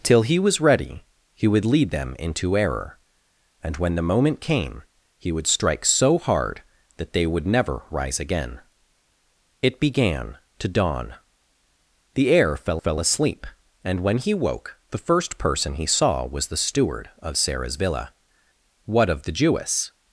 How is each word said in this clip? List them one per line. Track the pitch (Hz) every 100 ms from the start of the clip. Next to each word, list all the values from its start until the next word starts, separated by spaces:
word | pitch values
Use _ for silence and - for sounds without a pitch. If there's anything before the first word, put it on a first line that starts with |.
Till | - 120
he | 113 170
was | 196 185
ready | 151 113 65 78 _ _ _
he | _ 107
would | 107
lead | 110 151 104
them | 78 64 65
into | 82 80 90
error, | 98 101 57 50 - _ _ _ _ _ _
and | 80 78
when | 87
the | 85
moment | 82 107 147 143
came | - 147 69 52 - _ _ _
he | 92
would | 80 78
strike | - 90 78
so | - - 131 165
hard | - 87 55 50 _ _ _ -
that | 80
they | 90
would | 85 85 80
never | 123 98 65 -
rise | 76 67 67
again. | 76 87 62 62 _ _ _ _ _ _ _ _ _ _
It | 131 -
began | 151 131 110 71 57 - _ _
to | 98
dawn. | 90 90 65 57 - _ _ _ _ _ _ _ _ _
The | 131 135
heir | 170 92 71
fell | -
fell | 82 - 78
asleep, | 82 - 143 - - - _ _
and | 92 92
when | 95 117
he | 202
woke | 208 98 58 - - _
the | -
first | - 175 - -
person | - 67 78
he | 71
saw | 80 - 147 69
was | 62 71 -
the | 78
steward | - 143 110 57 - _
of | 80 73
Sarah's | - 65 62 76
villa. | 92 67 - _ _ _ _ _ _ _
"What | - 113 104
of | 73
the | -
Jewess?" | 78 160 - - - - _ _